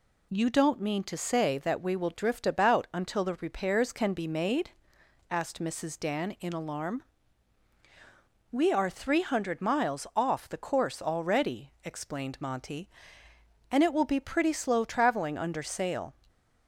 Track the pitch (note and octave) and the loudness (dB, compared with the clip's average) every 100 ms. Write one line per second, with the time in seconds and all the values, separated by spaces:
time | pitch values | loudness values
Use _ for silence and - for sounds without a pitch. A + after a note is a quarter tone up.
0 | _ _ _ F#3+ A#3+ C#4 C#4+ C4 G#3 G3+ | _ _ _ 0 4 6 6 4 -2 -2
1 | F#3+ E3 - B3 F#3 C3+ E3 - F#3 F#3+ | -4 -6 0 2 2 2 0 0 0 0
2 | E3+ - G#3 - G3 E3 G#3 G#3 - F3 | -2 0 -2 0 -2 4 4 4 0 -6
3 | F#3 G#3 F#3 E3+ E3 - F#3+ G3+ B3 - | -2 -2 -2 -4 -8 -4 0 2 0 0
4 | G#3 F3 D#3+ D#3 F3+ C#4 F4+ _ _ _ | -2 0 -4 -2 0 0 -2 _ _ _
5 | _ _ _ F3 D#3+ - E3 - E3 - | _ _ _ -4 -4 -6 -6 -6 -10 -6
6 | D#3 D3 F#3 - F3 E3 D#3 D3 D#3+ B3 | -4 -2 -4 -6 -6 -6 -6 -4 -4 -6
7 | _ _ _ _ _ _ _ _ _ - | _ _ _ _ _ _ _ _ _ -20
8 | - _ _ _ _ A#3+ F4 A3+ F#3 - | -20 _ _ _ _ 2 2 4 0 -4
9 | - D4+ F4+ A#3+ F#3+ E3 G3 C#4+ F3+ C#3 | 0 0 2 -2 -2 -2 0 0 0 -2
10 | - - B3+ - - - - C4+ G3 - | -2 0 2 0 -4 -10 0 0 0 -2
11 | - E3 E3 A3 A#3+ A2+ C#3 _ E3+ - | -2 -2 2 2 2 -4 -12 _ -14 -12
12 | - C#3+ C3+ - C#3+ C3 - D3+ F#3+ - | -8 -6 -6 -6 -6 -6 -8 -10 -12 -20
13 | - - - - _ _ _ C4+ E4 D4 | -20 -20 -20 -20 _ _ _ 4 4 4
14 | C#4 C4+ - - D#4+ D4 - A#3 A3+ - | 2 0 0 2 2 0 2 2 2 4
15 | A#3 A3+ D#3 D3+ E3 D#3+ D3 - F#3 C3+ | 4 4 -4 -2 -4 -4 -6 -4 -2 -2
16 | E2+ - _ _ _ _ | -6 -14 _ _ _ _